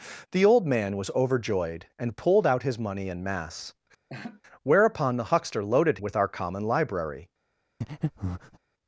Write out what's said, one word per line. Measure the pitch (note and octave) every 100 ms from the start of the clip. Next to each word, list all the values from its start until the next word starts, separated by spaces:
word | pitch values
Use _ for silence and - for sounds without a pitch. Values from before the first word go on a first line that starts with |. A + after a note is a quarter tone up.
| - - -
The | F#3
old | G3+ A#3+
man | E3 A#2+ G2+ G2+
was | G2
overjoyed, | - B2+ B2+ A2+ G2 E2+ E2+ - -
and | A#2+ -
pulled | F3 G3+ E3
out | B2+
his | C#3 A#2
money | G#2+ G2 F#2+
en | F2
masse; | F#2+ F#2+ E2 - - _ _ _ _ C3+ - - - -
whereupon | C3 F3 A3 - C3+ B2
the | G#2+
huckster | E3 - A2+
loaded | G2+ B2+ E3 G2
with | G2+ G#2+
our | G2+
common | - F2+ F#2+
library. | G#2+ C3+ C3+ F#2 D#2+ C#2 F2 _ _ _ _ _ - D3+ D#3 _ F#2 F2+ - - _ _